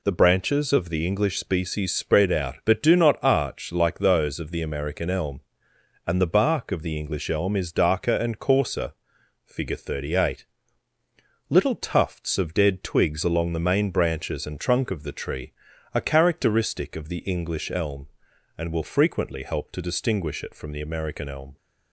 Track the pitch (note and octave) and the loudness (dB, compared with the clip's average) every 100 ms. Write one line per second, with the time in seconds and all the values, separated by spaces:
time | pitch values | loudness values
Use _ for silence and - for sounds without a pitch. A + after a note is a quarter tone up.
0 | - F2+ F2+ F#2 - C#3+ C#3+ C3+ E2+ D#2+ | -2 6 6 6 2 0 2 0 0 -2
1 | E2+ G2 G2+ - - F2+ F2 - F#2+ - | -2 0 0 -2 0 0 0 -4 -4 -4
2 | - G#2 F#2+ E2 C2+ - - G#2+ D3+ F3 | 4 4 6 2 -2 -4 0 2 6 6
3 | D#3+ - C3+ F#2+ C#2+ - - E2+ E2+ - | 6 4 2 2 0 -6 -6 2 2 2
4 | G2 F2 D2+ C#2+ D#2 E2+ D#2+ D2+ D2 D2 | 2 4 2 -4 -6 -4 -2 -4 -4 -4
5 | E2 F#2 D2+ C2+ _ _ _ _ _ _ | -4 -2 -4 -6 _ _ _ _ _ _
6 | - F2+ F2 G#2 B2+ D#3+ - F2 D#2+ D#2 | -2 0 2 4 2 0 -4 -4 -2 -4
7 | D2+ D2+ - D#2 F#2 G#2 E2+ - F2 F#2 | -4 -6 -2 -2 0 -2 -2 2 2 2
8 | - G#2+ A#2+ A2+ - C3+ C3 - B1+ _ | 0 0 -2 -4 2 2 2 -4 -6 _
9 | _ _ _ _ _ - C2+ C#2 - C#2 | _ _ _ _ _ -8 -4 -4 -4 -6
10 | C#2+ F2+ E2 C2 _ _ _ _ _ _ | -2 0 0 -2 _ _ _ _ _ _
11 | _ _ _ _ _ D3+ C4+ A3+ - C#3+ | _ _ _ _ _ 2 2 -4 0 0
12 | E2+ - - - F2 G2+ G2+ F#2 - C3 | 0 -4 -6 -4 -2 2 2 2 -2 0
13 | E2+ D2+ F2 E2+ E2+ E2 E2+ F#2+ G#2 F2+ | 0 0 0 0 0 0 0 0 0 2
14 | E2+ D#2+ - D2+ D#2 D2+ - B2+ C3 D#2+ | 0 0 -4 -6 -6 -6 0 0 0 -4
15 | D2+ - - C2+ B1 _ _ _ _ A#2+ | -6 -8 -6 -6 -8 _ _ _ _ -4
16 | - D#3 F3 D#3+ A#2+ A2 - - C#2 D#2+ | 2 2 2 2 2 2 0 -6 -8 -8
17 | D#2 F2 - F2+ E2 D#2+ - F2+ D#2 C#2 | -6 -6 -2 -4 -2 -4 -4 -4 -4 -6
18 | C#2 _ _ _ _ - E2 E2 - - | -12 _ _ _ _ -8 -4 -4 -2 0
19 | D#3+ - E2 C#2 - D#2 - - F2 - | 2 0 -6 -8 -4 -6 -4 -8 -6 -4
20 | - G#2 E2 D2 - - D#2 D2 D2+ D#2+ | -2 0 -2 -6 -12 -10 -8 -6 -4 -4
21 | D#2+ - C#2+ C#2 C2+ C#2 _ _ _ | -4 -6 -8 -8 -12 -18 _ _ _